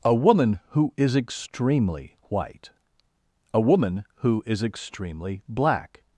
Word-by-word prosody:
A 115 Hz, 0 st, +5 dB
woman 125 Hz, -, +5 dB
who 150 Hz, 0 st, +1 dB
is 140 Hz, -1 st, +2 dB
extremely 120 Hz, -, -1 dB
white. -, -, -6 dB, 0.8 s
A 110 Hz, -, +4 dB
woman 105 Hz, -, +3 dB
who 115 Hz, -3 st, +1 dB
is 110 Hz, -1 st, -2 dB
extremely 95 Hz, -3 st, -7 dB
black. 110 Hz, -, -1 dB
115 Hz, 115 wpm, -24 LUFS, 95-135 Hz, 0.8 s, A